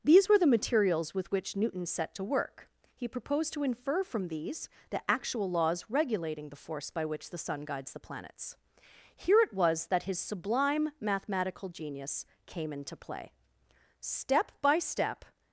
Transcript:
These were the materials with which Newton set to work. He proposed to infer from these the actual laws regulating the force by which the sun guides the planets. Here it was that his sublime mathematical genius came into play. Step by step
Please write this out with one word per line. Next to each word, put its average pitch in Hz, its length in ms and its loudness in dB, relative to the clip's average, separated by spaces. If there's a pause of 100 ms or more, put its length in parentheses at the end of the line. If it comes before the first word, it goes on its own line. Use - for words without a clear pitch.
These 349 240 10
were 415 120 6
the 349 80 6
materials 202 640 4
with 185 180 -2
which 190 240 -2
Newton 185 300 0
set - 300 -4
to 190 80 -6
work. - 440 -4 (280)
He 240 120 -6
proposed 294 460 -4
to 294 100 -2
infer 277 400 -2
from 196 240 -4
these 160 400 -6 (240)
the 196 180 -4
actual 214 420 -2
laws 170 380 2
regulating 170 600 -2
the 143 80 -12
force - 340 -8
by 160 140 -2
which 151 260 -6
the 175 80 -8
sun 147 240 -6
guides 139 300 -8
the - 60 -14
planets. - 580 -12 (580)
Here 427 260 4
it - 120 2
was 165 340 2
that 180 180 0
his 190 140 -2
sublime 277 720 -2 (100)
mathematical 190 680 -2
genius 143 560 -8 (220)
came 156 260 -6
into 143 240 -8
play. - 360 -10 (680)
Step - 600 -2
by 294 180 4
step - 460 -4 (280)